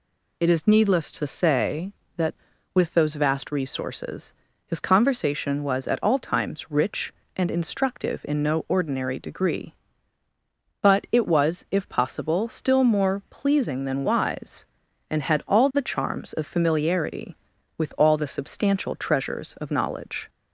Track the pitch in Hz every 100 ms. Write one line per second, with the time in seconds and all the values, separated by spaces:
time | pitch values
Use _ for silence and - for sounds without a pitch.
0 | _ _ _ _ 170 165 - 214 202 180
1 | - - 143 - 165 131 101 151 190 _
2 | _ - 160 - _ _ _ 185 175 170
3 | 156 147 143 139 - 143 131 - - -
4 | - - - _ _ _ _ 170 - 190
5 | 247 254 147 143 - 143 143 131 - -
6 | 190 254 - 120 104 - - 147 180 -
7 | - _ _ - 175 175 - - 269 -
8 | - - - 147 147 160 - 190 160 131
9 | 131 131 156 - 185 - - _ _ _
10 | _ _ _ _ _ _ _ _ 202 196
11 | - 247 202 156 147 175 - 196 - -
12 | 127 - 151 170 226 - - 262 254 202
13 | 190 196 _ - 285 294 190 131 135 135
14 | 170 226 120 - - - - _ _ _
15 | _ 156 139 151 - 202 269 285 254 -
16 | 175 - - - 151 - 170 156 156 180
17 | 151 - - - _ _ _ - 156 -
18 | 156 151 147 - 143 - 202 196 - 139
19 | - 143 - - - - 151 139 71 -
20 | - - - _ _